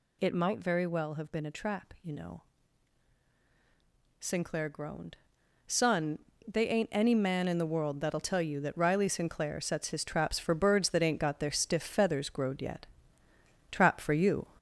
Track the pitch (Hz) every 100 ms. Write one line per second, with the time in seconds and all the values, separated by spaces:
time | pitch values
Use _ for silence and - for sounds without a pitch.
0 | _ _ 190 175 175 214 180 175 180 165
1 | 151 151 151 160 151 - 208 202 - -
2 | 165 147 165 170 _ _ _ _ _ _
3 | _ _ _ _ _ _ _ _ _ _
4 | _ _ - 180 170 160 156 147 151 160
5 | 170 - _ _ _ _ - - 247 190
6 | 156 151 - _ - 220 226 226 220 208
7 | 233 226 196 185 180 170 160 160 151 143
8 | 151 156 - 185 165 143 143 - 170 196
9 | 196 - 170 - 151 - - 156 - 156
10 | - 165 156 - - 160 202 202 175 170
11 | 165 143 151 143 147 - - 165 - -
12 | 190 143 143 - 131 135 - - - -
13 | _ _ _ _ _ _ _ - 180 -
14 | - 151 190 135 - -